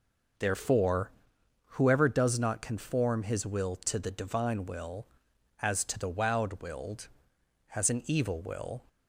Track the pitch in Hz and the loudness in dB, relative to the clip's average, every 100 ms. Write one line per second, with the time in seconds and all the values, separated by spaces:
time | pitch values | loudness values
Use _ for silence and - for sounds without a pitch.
0 | _ _ _ _ 101 95 - 127 92 92 | _ _ _ _ 0 0 4 4 6 2
1 | 95 - _ _ _ _ _ - 131 131 | 0 -8 _ _ _ _ _ 2 4 6
2 | 151 120 127 120 117 - - 107 - 127 | 6 4 2 2 0 -2 -6 -6 -2 0
3 | 120 113 101 107 101 101 92 92 - 110 | 2 0 0 -2 -2 -2 -2 -2 -4 -2
4 | 95 95 98 113 120 107 95 87 85 90 | -4 -6 -2 0 0 -2 -4 -6 -8 -10
5 | - _ _ _ _ _ 107 101 - - | -14 _ _ _ _ _ 0 0 -2 -4
6 | 92 87 107 117 107 101 87 71 82 110 | -4 0 2 2 0 -4 -8 -8 -8 -10
7 | - - _ _ _ _ _ 107 - 120 | -12 -20 _ _ _ _ _ -2 0 0
8 | - 156 110 82 90 50 - 123 - _ | 0 0 0 -4 -6 -8 -8 -10 -14 _